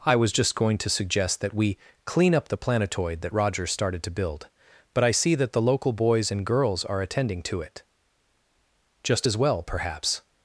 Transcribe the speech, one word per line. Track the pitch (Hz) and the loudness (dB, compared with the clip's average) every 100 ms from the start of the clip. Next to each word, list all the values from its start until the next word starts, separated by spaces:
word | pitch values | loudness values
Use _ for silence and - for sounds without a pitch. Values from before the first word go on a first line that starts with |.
"I | - | 4
was | 123 113 | 4 4
just | - 117 | 2 0
going | - 110 107 | 2 0 0
to | 101 | -2
suggest | - 95 101 92 - | -4 0 0 0 -2
that | 101 | -4
we | 104 107 98 - _ | 0 0 0 -12 _
clean | - 165 180 | -2 2 4
up | 160 - | 4 0
the | 101 | -4
planetoid | - 120 101 - 87 82 | 0 0 0 -2 -4 -4
that | 87 | -2
Roger | 107 104 98 87 | 0 0 0 -4
started | - 98 90 | -2 -2 -2
to | - | -6
build, | 90 90 76 - _ _ - _ | -4 -4 -6 -14 _ _ -20 _
but | - | 2
I | 120 | 4
see | 110 170 | 4 2
that | 156 127 | 2 2
the | 117 | 2
local | 113 135 139 | 2 2 0
boys | 110 113 113 104 | 2 2 2 2
and | 101 | -4
girls | 98 123 127 90 | 0 0 0 -2
are | - 98 | -4 -4
attending | 95 - 127 90 | -2 -2 -2 -4
to | - 92 | -6 -6
it." | 78 - _ _ _ _ _ _ _ _ _ _ _ _ | -8 -14 _ _ _ _ _ _ _ _ _ _ _ _
"Just | - 117 | -2 0
as | 123 104 | 0 0
well, | 143 95 | 0 0
perhaps. | - 90 90 76 - - _ _ | -4 -6 -6 -6 -6 -6 _ _